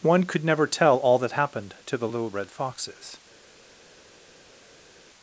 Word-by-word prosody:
One 175 Hz, +3 st, +5 dB
could 175 Hz, -2 st, -3 dB
never 155 Hz, -1 st, +3 dB
tell 150 Hz, -3 st, +5 dB
all 125 Hz, -1 st, +4 dB
that 120 Hz, -3 st, -3 dB
happened 135 Hz, -9 st, -3 dB
to -, -, -4 dB
the 115 Hz, -3 st, -4 dB
little 115 Hz, 0 st, -5 dB
Red 100 Hz, -2 st, -7 dB
Foxes. 130 Hz, +3 st, -8 dB
130 Hz, 140 wpm, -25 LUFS, 115-155 Hz, -, One